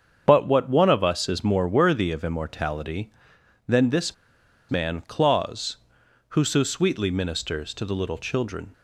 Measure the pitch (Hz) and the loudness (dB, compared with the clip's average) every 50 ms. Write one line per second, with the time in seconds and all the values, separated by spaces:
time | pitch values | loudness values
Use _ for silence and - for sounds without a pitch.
0 | _ _ _ _ _ - 147 139 - - 135 131 - 131 127 151 185 190 151 107 | _ _ _ _ _ 6 6 6 6 4 2 2 2 2 2 4 4 4 4 4
1 | 95 87 87 - - - 95 85 - 104 101 95 90 87 95 135 170 180 165 110 | 2 0 0 -2 -4 -4 -4 0 0 2 2 2 0 2 2 4 4 4 2 2
2 | 95 85 80 78 - 82 82 80 78 76 - - 82 78 76 76 76 78 80 92 | 0 -2 -2 -2 -4 -4 -4 -4 -6 -8 -6 -6 -4 -4 -4 -6 -8 -8 -8 -8
3 | 110 - _ _ _ _ _ _ _ _ _ _ _ - 117 123 127 120 131 170 | -8 -10 _ _ _ _ _ _ _ _ _ _ _ 2 2 4 4 4 2 0
4 | 170 - - _ _ _ _ _ _ _ _ _ _ _ - 87 80 82 85 85 | -2 -4 -10 _ _ _ _ _ _ _ _ _ _ _ -4 -2 -2 -2 -4 -6
5 | - - - - 156 147 127 95 90 - - - - - - _ _ _ _ _ | -10 -10 -2 0 2 2 2 2 0 -4 -8 -10 -10 -10 -10 _ _ _ _ _
6 | _ _ _ _ _ _ - 156 147 - - 143 131 - - - 175 190 143 - | _ _ _ _ _ _ -2 0 0 2 0 0 0 0 0 0 0 0 0 0
7 | 104 95 90 95 92 85 82 - - - 82 76 76 - - - 110 98 98 95 | -2 0 0 -2 -2 -2 -4 -8 -6 -6 -6 -6 -6 -10 -10 -10 -6 -4 -2 -4
8 | 92 87 82 80 - - - 127 123 101 92 85 85 98 - _ | -2 -4 -6 -8 -6 -4 -2 -2 -4 -4 -6 -10 -12 -12 -18 _